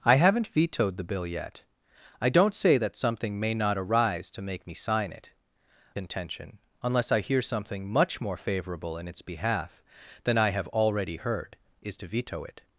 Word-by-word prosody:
I 120 - +9
haven't 195 - +6
vetoed 155 - +1
the 95 - -5
bill 90 0 -4
yet. 85 -1 -7 0.6
I 120 - +3
don't 195 +9 +6
say 185 -8 +7
that 115 - -2
something 115 -4 -1
may 110 +1 0
not 105 -2 +1
arise 105 -2 +1
to - - -9
make 95 -2 -7
me 85 - -11
sign 110 0 0
it. - - -16 0.7
Intention, 90 -3 -7 0.2
unless 125 0 +1
I 110 - +5
hear 130 +6 +1
something 100 -5 -2
much 100 - +2
more - - -3
favorable 90 -4 -4
in 85 +1 -9
its 85 0 -7
behalf - - -3 0.4
than 120 -1 +2
I 110 -1 +6
have 100 -3 -2
already 105 -6 +1
heard, - - -5 0.2
is - - -5
to - - -10
veto 120 +3 -4
it. - - -15
105 Hz, 185 wpm, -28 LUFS, 95-120 Hz, 0.7 s, I